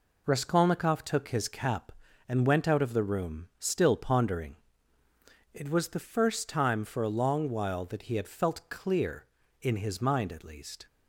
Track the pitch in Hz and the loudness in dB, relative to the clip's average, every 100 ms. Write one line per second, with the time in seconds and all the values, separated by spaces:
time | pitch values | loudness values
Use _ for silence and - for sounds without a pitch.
0 | _ _ - 131 - 175 175 170 165 156 | _ _ 0 0 2 4 4 4 0 -2
1 | - 147 - 120 - - 135 107 - - | 0 -2 0 -4 -4 -4 -2 -2 -6 -20
2 | - _ - 127 127 147 160 147 135 117 | -20 _ -4 2 4 4 4 2 2 0
3 | 101 101 87 80 87 _ - - 170 104 | 0 -2 -2 -8 -12 _ -6 4 4 4
4 | - 127 113 87 73 - _ _ _ _ | 2 2 2 -2 -6 -14 _ _ _ _
5 | _ _ - - _ - 143 170 165 175 | _ _ -20 -20 _ -12 0 0 0 -8
6 | - - 226 - - 160 131 110 107 127 | -4 2 2 2 -4 0 2 2 -2 -2
7 | 110 110 131 147 151 113 98 90 90 107 | 0 2 2 0 -2 -2 -2 -4 -6 -10
8 | - 117 85 - 165 160 _ - 190 185 | -4 -4 -4 -2 -2 -2 _ -8 -2 0
9 | 92 71 _ _ _ _ 131 107 107 90 | 0 -6 _ _ _ _ -2 -2 -2 -2
10 | 123 135 95 85 80 76 69 - - _ | 0 0 -2 -8 -14 -16 -16 -18 -20 _